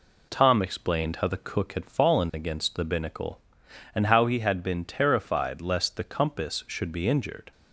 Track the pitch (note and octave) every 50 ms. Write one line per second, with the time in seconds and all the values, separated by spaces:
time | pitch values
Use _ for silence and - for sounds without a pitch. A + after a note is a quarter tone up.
0 | _ _ _ _ _ _ - - C3+ C3 B2 G#2+ F#2+ F2+ - - - F2+ E2+ D#2+
1 | D#2+ D#2+ E2 - - F2+ F#2 - _ - - G#2 F#2+ - - F2+ - - - -
2 | C#3 E3 E3 A2+ F2 E2 - D#2+ D#2 E2+ D#2 D#2+ - - - - E2+ D#2+ F2 E2
3 | D#2+ D#2 - - E2 E2 E2 - _ _ _ _ _ - - - - - - A2
4 | G#2 G#2 A2+ A2+ A#2+ A#2 B2 A#2+ A2 G#2 G2 F2+ F2+ F#2+ F2+ F2 E2+ - - -
5 | C#3+ D3 C3+ G#2+ - - - D2 C2+ C2 C2 D2+ E2 F2+ F2+ F2 - - - -
6 | - - - - C#3+ D#3 - - D#2 D2 - - - - - - G2 E2 D#2+ E2+
7 | E2+ G#2+ C#3+ C#3+ - D#2 - - - - _ _ _ _